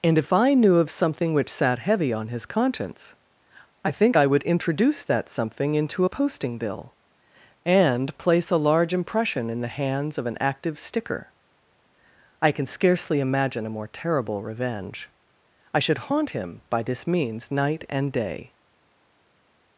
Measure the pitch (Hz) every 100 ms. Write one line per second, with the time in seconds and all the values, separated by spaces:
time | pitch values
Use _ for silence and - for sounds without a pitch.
0 | 170 160 143 185 254 277 214 175 156 -
1 | 165 151 165 151 127 - 135 123 113 214
2 | 143 110 110 120 - - 254 - 92 -
3 | - - _ _ _ - - _ 180 -
4 | 226 196 139 143 - 170 - 147 254 294
5 | - 120 - - 110 - 143 151 151 -
6 | 185 - 277 - 131 117 113 98 - _
7 | _ _ _ _ _ _ 175 190 160 123
8 | 131 - 180 170 - 170 151 160 170 180
9 | 170 220 226 135 117 117 117 143 135 135
10 | 147 147 120 - 135 139 165 147 - 233
11 | - - - _ _ _ _ _ _ _
12 | _ _ _ _ 160 147 135 - 185 180
13 | - 147 131 135 135 123 110 110 107 -
14 | 170 156 107 104 110 110 123 110 95 -
15 | - _ _ _ _ _ _ - - 139
16 | - 285 311 127 90 110 _ 117 113 127
17 | - 175 127 110 - 143 143 160 - 139
18 | 139 131 104 71 - _ _ _ _ _
19 | _ _ _ _ _ _ _